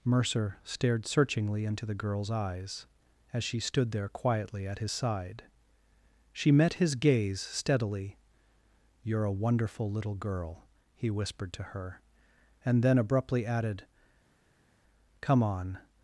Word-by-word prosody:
Mercer 120 Hz, -5 st, +2 dB
stared 115 Hz, -4 st, 0 dB
searchingly 110 Hz, -6 st, +2 dB
into 105 Hz, +1 st, -3 dB
the 110 Hz, -, -4 dB
girl's 100 Hz, +1 st, -3 dB
eyes 95 Hz, -3 st, -5 dB, 0.5 s
as 120 Hz, -, -1 dB
she 115 Hz, -, -2 dB
stood 120 Hz, +2 st, +1 dB
there 100 Hz, -3 st, -3 dB
quietly 105 Hz, -5 st, -2 dB
at 100 Hz, +2 st, -7 dB
his 105 Hz, -2 st, -3 dB
side. 105 Hz, -7 st, -3 dB, 0.9 s
She 150 Hz, -, +3 dB
met 155 Hz, +4 st, +7 dB
his 170 Hz, -6 st, +2 dB
gaze 110 Hz, -8 st, +3 dB
steadily. 105 Hz, -7 st, -1 dB, 0.8 s
"You're 110 Hz, -1 st, -1 dB
a 100 Hz, -, 0 dB
wonderful 115 Hz, +1 st, 0 dB
little 105 Hz, 0 st, -4 dB
girl," 90 Hz, -4 st, -7 dB, 0.3 s
he 120 Hz, -, -2 dB
whispered 100 Hz, -2 st, -4 dB
to 95 Hz, -, -8 dB
her, 95 Hz, -1 st, -9 dB, 0.6 s
and 120 Hz, -1 st, +4 dB
then 130 Hz, 0 st, +7 dB
abruptly 125 Hz, 0 st, +1 dB
added: 115 Hz, -4 st, -2 dB, 1.4 s
"Come 135 Hz, -4 st, +5 dB
on. 95 Hz, -3 st, -3 dB
110 Hz, 130 wpm, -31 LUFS, 100-120 Hz, 1.4 s, met